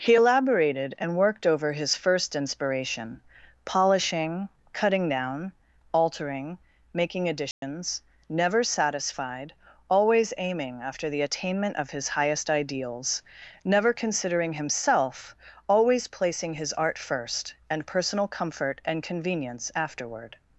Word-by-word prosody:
He 235 Hz, -, +7 dB
elaborated 230 Hz, -, +5 dB
and 170 Hz, +1 st, -3 dB
worked 205 Hz, +3 st, +3 dB
over 150 Hz, -1 st, +3 dB
his 145 Hz, -2 st, +2 dB
first 185 Hz, -2 st, +2 dB
inspiration, 135 Hz, -4 st, -3 dB, 0.5 s
polishing, 185 Hz, -1 st, +2 dB, 0.2 s
cutting 195 Hz, -5 st, +2 dB
down, 135 Hz, +7 st, -3 dB, 0.4 s
altering, 160 Hz, -1 st, 0 dB, 0.4 s
making 175 Hz, +1 st, -1 dB
additions, 150 Hz, +1 st, -4 dB, 0.3 s
never 175 Hz, +9 st, +3 dB
satisfied, 145 Hz, -, -1 dB, 0.4 s
always 220 Hz, +3 st, +5 dB
aiming 150 Hz, -10 st, -4 dB
after 135 Hz, +4 st, -5 dB
the 145 Hz, 0 st, -3 dB
attainment 185 Hz, +7 st, -1 dB
of 145 Hz, -2 st, -3 dB
his 140 Hz, -2 st, -3 dB
highest 150 Hz, +1 st, 0 dB
ideals, 135 Hz, -4 st, -1 dB, 0.4 s
never 205 Hz, +5 st, +4 dB
considering 185 Hz, -8 st, 0 dB
himself, 145 Hz, -3 st, +1 dB, 0.3 s
always 235 Hz, +4 st, +5 dB
placing 175 Hz, -2 st, -2 dB
his 155 Hz, -2 st, -3 dB
art 160 Hz, +1 st, 0 dB
first 120 Hz, -3 st, -4 dB, 0.2 s
and 155 Hz, -1 st, -3 dB
personal 190 Hz, +4 st, 0 dB
comfort 160 Hz, -8 st, -4 dB
and 160 Hz, -1 st, -2 dB
convenience 160 Hz, -9 st, -4 dB
afterward. 120 Hz, -8 st, -6 dB
160 Hz, 115 wpm, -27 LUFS, 140-185 Hz, 0.5 s, He